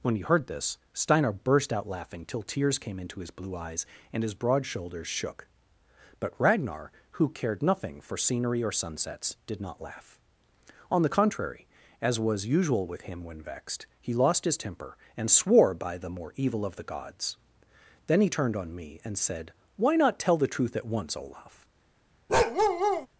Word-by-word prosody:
When 120 -3 +1
he 105 - -4
heard 165 - +3
this, 70 - -3 0.2
Steinar 150 -5 +4
burst 135 +8 +2
out 100 +1 -2
laughing 85 -3 -9
till 120 +7 -6
tears 140 +5 0
came 100 -5 -9
into 90 +1 -11
his 90 -2 -10
blue 95 0 -10
eyes 80 -1 -5 0.3
and 115 - -2
his 110 -2 -3
broad 125 +6 +1
shoulders 85 -8 -7
shook. - - -5 0.7
But - - -4
Ragnar, - - +2 0.2
who - - +2
cared - - -4
nothing - - 0
for - - -9
scenery 120 -1 +1
or 105 - -1
sunsets, 80 -4 -3
did - - -7
not - - -10
laugh. - - -15 0.7
On 180 -2 +4
the 155 - +4
contrary, 205 +7 0 0.4
as 120 -2 +2
was 110 -2 -1
usual 135 - +2
with 90 - -10
him 90 -2 -11
when 80 -2 -13
vexed, - - -8
he 120 - -5
lost 140 +9 +4
his 165 - +3
temper 100 -6 -10 0.2
and - - -2
swore - - +9
by 90 +1 -7
the 90 0 -9
more 90 -2 -10
evil 125 -6 -1
of 95 - -6
the - - -11
gods. - - -6 0.7
Then 165 +6 +5
he 200 - +4
turned 140 -9 0
on 85 -4 -7
me 80 -2 -14
and 105 -3 -5
said: 80 -3 -2 0.2
"Why 255 +10 +3
not 270 -10 +4
tell 175 -2 +4
the 135 -3 +2
truth 125 -2 -2
at - - -4
once, 115 0 -3
Olaf? - - -15
110 Hz, 180 wpm, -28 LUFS, 90-140 Hz, 0.7 s, swore